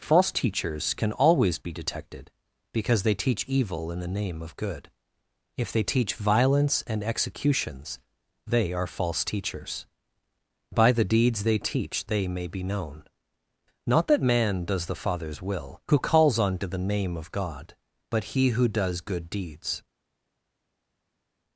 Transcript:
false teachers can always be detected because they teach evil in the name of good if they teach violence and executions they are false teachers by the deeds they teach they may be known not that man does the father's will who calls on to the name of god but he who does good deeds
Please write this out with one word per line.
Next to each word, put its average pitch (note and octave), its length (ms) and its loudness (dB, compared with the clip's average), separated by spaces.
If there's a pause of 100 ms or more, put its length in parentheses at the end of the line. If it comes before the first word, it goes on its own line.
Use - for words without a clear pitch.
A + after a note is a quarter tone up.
false F3 300 4
teachers D#2+ 640 -2
can G#2+ 200 0
always C3+ 460 4
be F2 120 -6
detected D2 600 -10 (420)
because A2 300 2
they G#2+ 120 2
teach - 320 -2
evil F#2 440 0
in F2 80 -4
the F2 80 -4
name F2+ 340 -2
of D#2+ 160 -10
good F#2 320 -6 (680)
if B2 160 -4
they A2+ 120 2
teach B2 320 0
violence C3 720 2
and G#2+ 160 -2
executions G2+ 960 -2 (460)
they G#2+ 280 0
are F2+ 140 0
false E2+ 360 -2
teachers - 600 -6 (880)
by A#2 180 6
the A2+ 140 2
deeds A2+ 380 2
they A2 140 2
teach - 500 -4
they G2+ 200 0
may F2+ 200 -4
be F2+ 160 -6
known E2 400 -4 (840)
not B2+ 220 4
that C4 160 4
man A2+ 440 2
does F2+ 220 -2
the F#2 80 -4
father's D#2+ 460 -4
will F2 480 -6
who C#3+ 100 6
calls D#3 400 4
on G2 200 2
to G2 80 -2
the F2+ 100 -4
name F#2+ 400 -2
of E2 140 -10
god E2 440 -6 (340)
but A2 140 -2 (120)
he C3 140 2
who A#2+ 180 2
does F#2+ 340 -2
good E2+ 280 -6
deeds E2+ 540 -8 (1700)